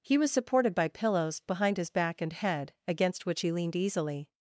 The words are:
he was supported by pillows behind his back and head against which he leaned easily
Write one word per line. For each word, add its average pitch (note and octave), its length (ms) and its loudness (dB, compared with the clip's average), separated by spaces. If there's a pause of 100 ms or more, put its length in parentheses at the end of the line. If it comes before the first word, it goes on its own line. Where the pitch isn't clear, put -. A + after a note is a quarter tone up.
he C#4 160 2
was D4 140 4
supported B3 420 2
by E3+ 140 2
pillows E3+ 540 0
behind G3 360 0
his F3 120 -4
back E3+ 320 -2
and E3 120 -4
head D#3+ 400 -2 (140)
against F3+ 380 0
which F3 160 -2
he E3+ 120 0
leaned E3+ 240 -2
easily D#3 540 -2 (180)